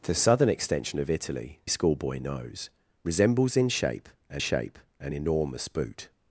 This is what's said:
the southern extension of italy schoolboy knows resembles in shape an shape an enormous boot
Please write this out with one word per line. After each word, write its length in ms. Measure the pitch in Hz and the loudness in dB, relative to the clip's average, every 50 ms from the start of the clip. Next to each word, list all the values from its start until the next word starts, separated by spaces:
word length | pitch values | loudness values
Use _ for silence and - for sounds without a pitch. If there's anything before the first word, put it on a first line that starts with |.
| - | -2
the 120 | - 85 | -2 0
southern 340 | - - 110 120 127 147 110 | 2 6 4 6 6 6 2
extension 480 | 87 - - - 85 71 62 - - | 2 0 -2 -2 -2 -2 -2 -4 -4
of 140 | 73 71 71 | -2 0 0
italy 480 | 80 76 - - 71 62 58 69 76 _ _ | -2 -2 -2 -6 -6 -6 -8 -10 -14 _ _
schoolboy 520 | - - - - 82 76 67 - 67 65 65 | -6 -2 2 2 2 2 2 -2 -6 -6 -4
knows 500 | 64 69 69 64 60 60 - - - - _ _ _ _ _ _ _ | -6 -6 -6 -6 -8 -12 -12 -12 -14 -14 _ _ _ _ _ _ _
resembles 540 | 85 82 85 101 113 120 123 131 127 - 131 | -2 4 4 4 6 6 4 2 2 2 2
in 100 | 127 | 2
shape 400 | 127 - - - 67 57 - _ - - _ _ _ | 2 0 0 0 -2 -2 -4 _ -20 -20 _ _ _
an 140 | - | -8
shape 400 | 71 - - - 64 57 - _ - _ _ _ _ | -6 -2 0 0 -2 -2 -6 _ -18 _ _ _ _
an 140 | 69 71 76 | -8 -6 -6
enormous 540 | 71 76 82 80 78 76 69 64 60 - | -2 0 0 2 2 0 -2 -4 -8 -12
boot 420 | - _ 78 67 57 - - - - _ _ _ _ | -6 _ -4 -4 -4 -8 -14 -18 -18 _ _ _ _